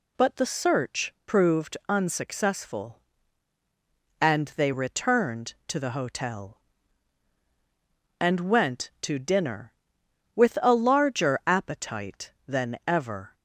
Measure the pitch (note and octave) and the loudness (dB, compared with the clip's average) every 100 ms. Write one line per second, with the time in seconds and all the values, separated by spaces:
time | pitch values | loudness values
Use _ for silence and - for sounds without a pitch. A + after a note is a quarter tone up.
0 | _ - C4 - F3 - F4 C4+ C3 - | _ 0 0 2 -4 0 0 0 0 -6
1 | - _ - G#3 F3 D#3+ D3+ - - G3+ | -8 _ 0 2 4 2 -4 -12 -2 -2
2 | F3+ - C3 - G3+ F#3+ - G#2+ A2 - | -2 -4 -8 -2 -2 -2 -8 -8 -10 -14
3 | _ _ _ _ _ _ _ _ _ _ | _ _ _ _ _ _ _ _ _ _
4 | _ _ D#3 D#3 D3 - C#3 C3 B2+ - | _ _ 2 2 -2 -2 -2 0 -4 -4
5 | - B3 D#3+ A2+ A#2 - - E3 C3+ C3 | 0 0 0 -6 -10 -14 -10 -6 -4 -4
6 | B2 - B2+ G#2+ G2 - _ _ _ _ | -6 -6 -6 -6 -12 -18 _ _ _ _
7 | _ _ _ _ _ _ _ _ _ _ | _ _ _ _ _ _ _ _ _ _
8 | _ _ F3 F3+ F3+ A#3 D3+ B2 - _ | _ _ 0 2 2 2 2 -4 -12 _
9 | - C#3+ C3 F#3+ D3+ G2+ A#2+ _ _ _ | -6 -6 0 0 0 -6 -14 _ _ _
10 | _ _ _ - A#3 - B3 A#3+ A#3 C#4 | _ _ _ 4 4 6 4 4 4 4
11 | C#4+ - D#3+ C3+ - F#3 - D3 - A2 | 2 2 0 2 2 0 0 -10 -8 -8
12 | G2+ - - _ - C3 B2 A#2+ - E3+ | -8 -12 -20 _ -4 -2 -2 -4 0 0
13 | A#2 G2+ G2 _ | -2 -10 -12 _